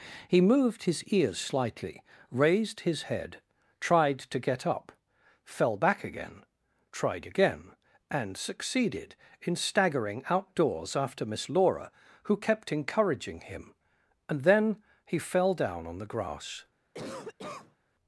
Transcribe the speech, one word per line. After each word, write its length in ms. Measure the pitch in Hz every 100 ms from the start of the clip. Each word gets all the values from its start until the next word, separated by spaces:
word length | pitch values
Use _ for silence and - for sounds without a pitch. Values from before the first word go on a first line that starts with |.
| - - -
He 140 | 180
moved 420 | 185 277 254 -
his 220 | - 156
ears 340 | - 202 127 87
slightly, 640 | - 139 120 - 90 - _ - _
raised 500 | 123 151 196 214 -
his 220 | 175 147
head, 400 | - 110 73 - _ _ _ _
tried 380 | - 170 147 135
to 200 | - 135
get 280 | 131 127 175
up, 260 | 135 - _ _ _ _ _
fell 320 | - - 135 101
back 280 | 170 202
again, 400 | 98 - - - _ _ _ _ _
tried 340 | - 131 90 -
again, 460 | - 185 78 90 _ _ _ _
and 260 | 151 101 95
succeeded 800 | - - - 262 214 80 - - - _
in 160 | - 175
staggering 680 | - - 190 139 104 107 -
outdoors 680 | 180 196 - 147 82 82 143
after 300 | 135 - 113
Miss 220 | 107 -
Laura, 420 | 156 180 82 - _ - -
who 120 | - 208
kept 360 | - 220 -
encouraging 680 | 151 139 - 202 123 - 82
him, 320 | - 78 - _ _ _ _ _ -
and 140 | 151
then 400 | 147 214 220 202 _ _ _
he 120 | 165
fell 360 | - 180 185
down 320 | 170 120 87 82
on 120 | 87
the 80 | 107
grass. 580 | 117 87 73 - - - _ _ - - 539 427 _ 605 - - _ _ _